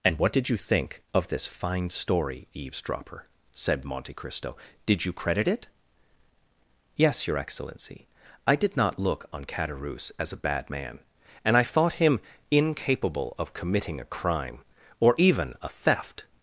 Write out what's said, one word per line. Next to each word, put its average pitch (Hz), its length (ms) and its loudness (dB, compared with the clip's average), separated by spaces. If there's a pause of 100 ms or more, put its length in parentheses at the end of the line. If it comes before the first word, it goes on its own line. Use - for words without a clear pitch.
"And 85 140 4
what 92 160 2
did 127 160 0
you 117 80 0
think - 460 -2 (100)
of 92 140 2
this - 180 -2
fine 90 460 -4
story, 73 640 -2
eavesdropper?" - 720 -8 (260)
said 69 320 -2
Monte 65 300 -8
Cristo; - 420 -8 (300)
"did 101 180 2
you 92 80 -2
credit 95 340 0
it?" 202 200 -2 (1300)
"Yes, 147 300 2
your 76 100 0
excellency. - 720 -10 (400)
I 139 80 6
did - 200 0
not 104 220 2
look 98 340 -2
on 71 140 -8
Caderousse 71 720 -6
as 82 160 -2
a - 100 -10
bad 71 280 -2
man, 69 300 -8 (440)
and 113 100 4
I 123 60 8
thought 160 400 2
him 151 180 6 (300)
incapable 135 880 0
of - 160 -4
committing 90 460 -2
a 62 60 -12
crime, 69 580 -4 (380)
or 120 160 8
even 110 440 4
a - 60 -8
theft." - 600 -2 (160)